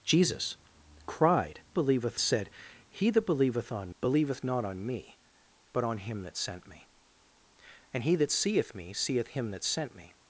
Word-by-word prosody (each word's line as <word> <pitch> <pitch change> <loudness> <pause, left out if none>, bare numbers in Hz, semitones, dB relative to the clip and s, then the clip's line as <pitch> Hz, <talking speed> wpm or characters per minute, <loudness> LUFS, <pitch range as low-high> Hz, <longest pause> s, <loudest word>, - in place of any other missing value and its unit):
Jesus 170 +2 +3 0.5
cried 165 - +3
believeth 135 -8 +2
said, - - +3 0.4
He 215 +4 +1
that 225 -1 +3
believeth 135 -8 +1
on 95 -3 -7
believeth 135 +1 +1
not 125 -2 -1
on 95 0 -7
me, 120 -5 -7 0.6
but 125 - +1
on 115 -2 -2
him 105 0 -7
that 90 - -11
sent 90 - -4
me. - - -21 1.1
And 130 -2 -2
he 170 +4 +4
that 150 -3 +2
seeth 200 +1 +2
me 95 -2 -12
seeth 120 +2 0
him 120 -6 -4
that 95 - -10
sent - - -1
me. - - -19
125 Hz, 165 wpm, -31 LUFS, 105-155 Hz, 1.1 s, he